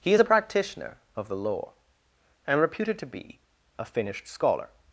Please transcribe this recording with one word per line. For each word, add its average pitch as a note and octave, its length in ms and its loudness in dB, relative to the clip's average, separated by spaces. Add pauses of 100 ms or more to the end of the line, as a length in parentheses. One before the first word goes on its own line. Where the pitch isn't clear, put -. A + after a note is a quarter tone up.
He F#3 140 4
is G#3+ 80 8
a A3 40 8
practitioner G#3 760 2 (180)
of G#2 120 -8
the G2 80 -4
Law, G2 380 -4 (720)
and C#3+ 120 2
reputed G#3+ 380 0
to - 80 -10
be - 360 -16 (360)
a A2 80 -6
finished G2+ 400 -4
Scholar. - 440 -2 (220)